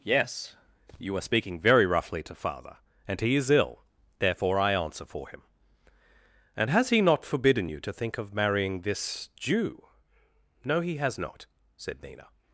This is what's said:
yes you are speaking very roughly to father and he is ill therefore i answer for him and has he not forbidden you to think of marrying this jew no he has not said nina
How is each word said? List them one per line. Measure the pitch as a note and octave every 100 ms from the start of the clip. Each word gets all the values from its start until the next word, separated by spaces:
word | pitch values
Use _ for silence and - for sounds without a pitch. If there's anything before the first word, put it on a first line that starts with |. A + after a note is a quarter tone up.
yes | G2+ C3+ - - - - _ _ - -
you | F#2+
are | F#2+
speaking | - A#2 G2 F2
very | G2+ B2+
roughly | F#2+ E2+ - E2+
to | -
father | D#2 F2+ C2+ C2+ - _ _ -
and | F#2+
he | A2+
is | C#3 C3
ill | C#3+ C2+ A#1+ _ _ _ _
therefore | F#2+ F2 F#2 G2
i | G2+
answer | F#2+ D#2+ -
for | - - C2+
him | C#2+ _ _ _ _ _ _ _ _ _ _ _
and | - A2+
has | F#3 B3+
he | A3+
not | F#3 D3
forbidden | - C#3+ C3 A#2 E2+
you | D2+
to | G#2
think | - A#2 -
of | G#2
marrying | G2+ G#2 G2+ F#2+ F#2+
this | G2 G2 - - - -
jew | A#2 G#3 G3+ - - _ _ _ _ _ _ _
no | B2+ D#3+
he | F3 D3+
has | C#3+ G#2+
not | E2 - - _ _ _
said | - C2+
nina | C#2 B1+ - _ _